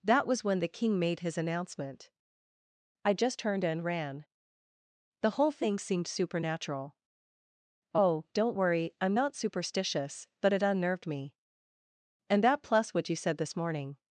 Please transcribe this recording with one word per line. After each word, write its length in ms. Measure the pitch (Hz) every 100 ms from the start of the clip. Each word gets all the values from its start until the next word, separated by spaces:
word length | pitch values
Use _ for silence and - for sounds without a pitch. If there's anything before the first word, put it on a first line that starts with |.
That 220 | 190 254
was 180 | - 247
when 160 | 208 190
the 80 | 170
King 300 | - 226 196
made 220 | 170 175
his 180 | 175 165
announcement. 720 | 165 170 180 - 139 127 - _ _ _ _ _ _ _ _ _
I 80 | 208
just 260 | 196 240 -
turned 280 | 220 196 175
and 180 | 160
ran. 420 | 170 175 147 139 - _ _ _ _ _ _ _ _ _
The 100 | 220
whole 200 | - 302
thing 260 | - 220 202
seemed 300 | - 180 170
supernatural. 880 | - 175 170 160 160 - 139 139 _ _ _ _ _ _ _ _ _ _
Oh, 300 | 214 190 156 -
don't 220 | - 233
worry, 380 | 196 180 170 165 _
I'm 160 | 190
not 220 | 208 277 -
superstitious, 920 | 220 185 175 190 190 160 139 - - _
but 100 | 196
it 100 | 196
unnerved 440 | 202 190 180 185 170
me. 300 | 143 139 _ _ _ _ _ _ _ _ _ _
And 160 | 208
that 200 | 233 294
plus 300 | - 220 220
what 140 | 175 165
you 80 | 165
said 220 | 180 156
this 180 | 156 -
morning." 400 | 170 156 135 139 _